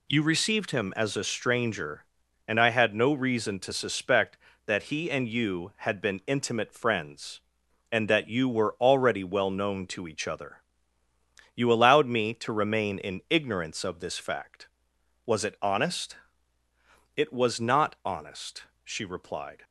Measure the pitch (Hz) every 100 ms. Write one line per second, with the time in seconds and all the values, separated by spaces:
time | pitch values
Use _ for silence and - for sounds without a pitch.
0 | _ 143 156 160 - 220 185 135 98 107
1 | 107 107 95 - 123 120 120 98 76 -
2 | _ _ _ _ - 110 117 117 117 101
3 | 123 147 131 123 110 98 - - 98 -
4 | - 120 98 _ _ _ - 101 - 147
5 | 170 139 120 117 110 90 90 _ - 101
6 | 104 95 - 139 - 117 101 - 117 98
7 | 76 71 - - _ _ _ _ _ 113
8 | 107 107 101 117 131 113 107 - 123 139
9 | 127 101 92 98 98 95 101 98 90 -
10 | 85 78 - 78 76 - _ _ _ _
11 | _ _ _ - _ - 120 117 120 147
12 | 131 120 107 117 - 107 104 110 104 98
13 | 104 92 _ 165 139 95 80 - 95 85
14 | 87 - - 76 - _ - _ _ _
15 | _ _ - 107 101 - 101 98 160 -
16 | - - _ _ _ _ _ _ _ _
17 | _ - 151 127 123 110 117 139 156 -
18 | 95 82 73 - - - - _ - -
19 | 101 90 - 82 71 76 _